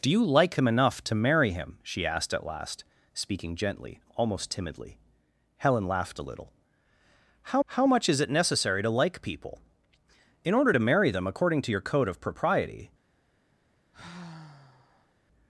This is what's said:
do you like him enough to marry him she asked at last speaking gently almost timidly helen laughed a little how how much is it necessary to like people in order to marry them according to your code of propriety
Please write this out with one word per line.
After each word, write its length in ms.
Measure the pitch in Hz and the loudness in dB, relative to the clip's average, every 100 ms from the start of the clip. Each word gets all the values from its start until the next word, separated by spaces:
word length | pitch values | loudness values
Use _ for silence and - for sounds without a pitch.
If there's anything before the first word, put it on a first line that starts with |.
do 80 | 131 | 2
you 160 | 208 | 2
like 300 | 214 135 175 | 6 6 4
him 120 | - 127 | 4 4
enough 360 | 113 131 - | 4 2 0
to 120 | - | -2
marry 360 | 110 120 160 120 | 0 2 4 2
him 260 | 87 71 - | 0 -8 -12
she 240 | - - 80 | -10 -4 -2
asked 260 | 80 - | -2 -2
at 120 | 87 | -4
last 380 | 80 76 - - - _ _ | -4 -8 -10 -12 -16 _ _
speaking 420 | - - 95 85 | -12 -6 -6 -6
gently 460 | 85 101 - 64 - _ | -4 -4 -4 -12 -16 _
almost 340 | - 117 92 - | -2 -2 -2 -6
timidly 500 | - 85 69 58 - _ _ _ _ _ _ | -6 -6 -8 -14 -16 _ _ _ _ _ _
helen 300 | 143 120 92 | 2 2 0
laughed 300 | 92 90 - | -2 -2 -6
a 60 | |
little 280 | 69 60 - _ _ _ _ _ _ _ _ _ | -10 -10 -16 _ _ _ _ _ _ _ _ _
how 180 | - 262 285 | -2 -2 0
how 180 | - | 2
much 240 | 269 247 - | 4 4 2
is 120 | 139 | 0
it 100 | 143 | 2
necessary 500 | 151 175 - 104 95 | 0 2 0 0 0
to 80 | 107 | 0
like 320 | 117 170 - | 2 0 -2
people 380 | 110 76 - - _ _ _ _ _ _ _ _ | -10 -10 -12 -16 _ _ _ _ _ _ _ _
in 120 | 160 | 0
order 180 | 220 277 | 2 4
to 80 | 135 | 4
marry 320 | 113 175 175 | 4 4 2
them 160 | 92 92 | 0 -4
according 340 | - 180 156 | 0 0 0
to 80 | 123 | 0
your 100 | 98 | -4
code 260 | - 147 107 | 0 0 0
of 140 | 87 | -2
propriety 680 | 104 - 160 180 87 53 - _ _ _ _ _ _ _ _ _ _ - 175 175 170 160 156 143 135 131 127 _ _ _ _ _ | -8 -4 0 0 -2 -10 -18 _ _ _ _ _ _ _ _ _ _ -20 -18 -16 -16 -18 -20 -20 -20 _ _ _ _ _ _ _